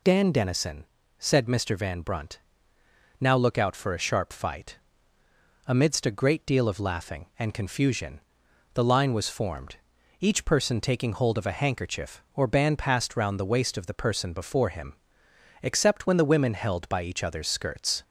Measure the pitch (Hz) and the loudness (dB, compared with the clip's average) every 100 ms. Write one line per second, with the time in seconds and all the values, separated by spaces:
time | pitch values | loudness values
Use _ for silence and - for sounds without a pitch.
0 | - 190 196 135 95 85 90 73 - _ | 4 4 4 2 0 -2 -6 -8 -18 _
1 | _ _ - 147 113 80 - 95 98 87 | _ _ 2 2 4 -2 -2 -2 -2 -4
2 | 82 87 78 - _ _ _ _ _ _ | -4 -6 -6 -18 _ _ _ _ _ _
3 | _ _ 131 131 120 123 101 - 101 87 | _ _ 2 4 4 2 0 -2 -4 -2
4 | - 104 - - 85 73 - - _ _ | 0 0 -2 -6 -6 -6 -14 -20 _ _
5 | _ _ _ _ _ _ - 127 151 - | _ _ _ _ _ _ 0 2 4 2
6 | 127 101 135 156 - 131 113 92 98 85 | -2 0 0 0 2 2 2 0 -4 -4
7 | - 73 - - 113 - 98 - 139 113 | -8 -12 -14 -6 -6 -4 -6 0 0 0
8 | 71 69 _ _ _ _ _ - 120 127 | -6 -12 _ _ _ _ _ 0 4 4
9 | 139 113 - - 104 71 67 - _ _ | 4 0 -2 -4 -4 -4 -12 -18 _ _
10 | _ _ 196 - - 147 - 117 - 123 | _ _ 0 0 2 2 2 -2 0 -2
11 | 120 98 120 107 101 90 143 123 90 - | -2 0 0 0 -4 -2 -2 -2 -6 -8
12 | - - _ - 131 139 151 151 - 123 | -10 -14 _ -2 2 4 2 0 0 0
13 | - - 101 98 95 120 123 - 90 - | 0 -2 -2 -2 0 0 0 -4 -8 -4
14 | 113 98 95 87 - 135 110 85 69 - | -2 -2 -6 -8 -4 0 0 -4 -12 -16
15 | _ _ _ _ - - 123 - 214 - | _ _ _ _ -20 -8 -4 2 2 2
16 | - 180 147 156 127 104 117 87 - 92 | 2 4 6 4 4 0 -2 -2 -2 -4
17 | 87 - 90 80 76 - 80 - - - | -2 -4 -4 -4 -4 -4 -4 -4 -4 -4
18 | - | -6